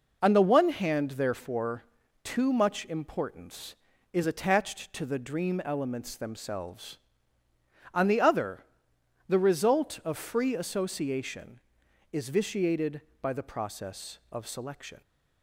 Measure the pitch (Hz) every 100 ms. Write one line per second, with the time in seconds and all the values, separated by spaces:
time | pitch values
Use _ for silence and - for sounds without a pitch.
0 | _ _ 196 208 190 262 349 277 175 151
1 | 143 135 131 117 - 120 117 117 _ _
2 | _ _ - - 262 247 208 - - 160
3 | 151 - 139 - 87 - - - _ _
4 | _ 175 160 160 190 196 208 - - -
5 | 139 139 123 156 180 185 151 147 131 123
6 | 117 - 113 110 - 101 90 104 - -
7 | _ _ _ _ _ _ _ _ - 175
8 | 196 220 285 233 101 90 _ _ _ _
9 | _ _ - 185 190 160 214 294 - -
10 | 165 147 - 233 262 202 175 202 185 -
11 | 143 131 127 - - 120 _ _ _ _
12 | _ 156 127 170 208 208 175 165 156 147
13 | _ _ 135 131 - - 104 - 98 98
14 | - - _ 120 110 - 127 139 - -
15 | _ _ _ _